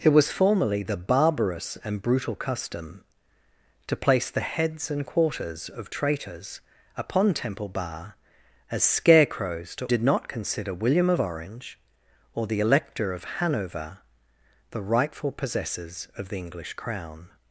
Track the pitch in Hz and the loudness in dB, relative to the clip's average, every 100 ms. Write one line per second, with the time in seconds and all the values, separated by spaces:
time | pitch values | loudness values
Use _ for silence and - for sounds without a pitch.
0 | 160 147 139 - 190 208 120 104 95 95 | 8 6 4 2 4 4 2 0 -2 -4
1 | 90 127 156 143 101 85 - - 110 104 | 2 4 4 4 0 -2 -8 -8 -4 -2
2 | 120 127 - 101 - 123 - 92 80 - | 2 2 0 -6 -4 -4 -6 -8 -10 -14
3 | _ _ _ _ _ _ _ _ - - | _ _ _ _ _ _ _ _ -6 0
4 | - 131 - - - - 160 156 - 147 | 4 2 2 -4 -4 -2 -2 -4 -6 -4
5 | 139 - 160 - 85 82 - - 107 - | 0 2 2 0 -8 -8 -10 -10 -10 -2
6 | 143 147 - 85 - - _ _ _ - | 0 -2 -4 -12 -12 -16 _ _ _ -10
7 | - 185 208 165 113 95 101 95 85 80 | -2 2 4 2 -4 -6 -6 -4 -6 -6
8 | 95 - _ _ _ _ _ 113 - - | -10 -16 _ _ _ _ _ 0 0 4
9 | - 160 147 - 95 85 87 - 123 120 | 8 8 6 0 -6 -6 -10 -10 0 2
10 | 120 190 - 117 101 - 98 90 113 165 | 4 2 -2 -8 -4 -4 -4 0 2 4
11 | 180 175 95 82 85 117 - - _ _ | 4 2 0 -4 -8 -12 -16 -18 _ _
12 | _ _ _ - 107 104 110 139 - - | _ _ _ -6 -2 2 4 4 2 -4
13 | 101 90 - - 170 123 92 82 78 95 | -2 -4 -8 -2 0 0 -2 -6 -8 -12
14 | _ _ _ _ _ _ _ 113 98 113 | _ _ _ _ _ _ _ -8 2 2
15 | 151 - 143 - 131 110 90 - 85 87 | 2 -2 -6 -4 -4 -2 -4 -8 -10 -12
16 | - - 98 98 87 85 82 - - 104 | -12 -10 -6 -6 -6 -8 -10 -8 -6 -6
17 | 82 78 90 _ _ | -8 -12 -16 _ _